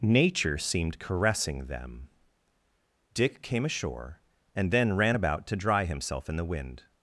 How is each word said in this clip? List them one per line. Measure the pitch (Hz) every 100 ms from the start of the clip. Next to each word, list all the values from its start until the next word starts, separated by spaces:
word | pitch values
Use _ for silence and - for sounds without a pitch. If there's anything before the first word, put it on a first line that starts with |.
Nature | 110 120 180 180 80 73
seemed | - 92 82 -
caressing | - 92 107 107 - 67 65
them. | 62 62 60 67 _ _ _ _ _ _ _ _ _ _
Dick | - 131 -
came | - 117
ashore, | 151 - 82 60 64 - _ _ _
and | - 92
then | 120 117 95
ran | 107
about | 123 85 76
to | - 98
dry | 101 101
himself | 90 71 - 65 -
in | 80
the |
wind. | 85 82 65 62 _ _